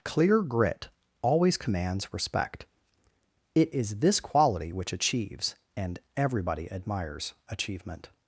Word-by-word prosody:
"Clear 195 +8 +5
grit" 115 - 0 0.3
always 175 +3 +5
commands 95 - -3
respect. - - -3 0.9
It 160 0 +4
is 105 -7 -3
this 190 - +5
quality 120 - +3
which 95 +2 -6
achieves, 100 +3 0 0.2
and 90 -3 -6 0.2
everybody 90 - -1
admires 90 -6 -6 0.2
achievement. - - -7
105 Hz, 110 wpm, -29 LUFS, 90-150 Hz, 0.9 s, Clear